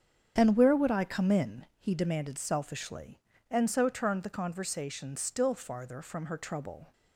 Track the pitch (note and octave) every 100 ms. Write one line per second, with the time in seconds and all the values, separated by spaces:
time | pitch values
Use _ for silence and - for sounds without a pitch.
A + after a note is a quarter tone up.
0 | _ _ _ - A3+ G#3+ B3+ D4 C#4 G#3
1 | F#3 - F#3 G3+ A#2 A2+ - _ - E3
2 | F3 D#3+ D3 B2+ - D3+ C#3 C#3+ - -
3 | D2+ - _ _ _ A#3+ A#3 - B3+ -
4 | A3 F#3+ G3 - F3 E3+ F#3 E3+ C#3+ -
5 | C#3 C#3 - - C4 A#3 - B2 B2+ B2+
6 | - E3+ D#3+ D#3+ - D#3 D3 D#2+ D#3+ _
7 | _